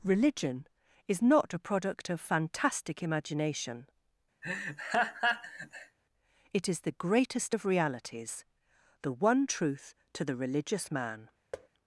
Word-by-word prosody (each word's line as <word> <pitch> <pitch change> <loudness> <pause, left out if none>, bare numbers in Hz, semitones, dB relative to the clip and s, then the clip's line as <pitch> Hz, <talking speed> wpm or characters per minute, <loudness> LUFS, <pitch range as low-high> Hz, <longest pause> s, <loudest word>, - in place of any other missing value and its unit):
Religion 190 - +2 0.4
is 200 -4 0
not 280 -2 +7
a 175 - -3
product 195 0 -2
of 175 -2 -2
fantastic 160 - 0
imagination, 150 -6 -2 2.7
it 200 -2 0
is 175 -4 -1
the 160 - -2
greatest 235 - +2
of 220 -3 0
realities, 130 - -1 0.6
the 140 - -2
one 225 - +4
truth 150 - -2 0.2
to - - -3
the 145 -5 -3
religious 145 - -2
man. 110 -6 -5
165 Hz, 105 wpm, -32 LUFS, 140-200 Hz, 2.7 s, not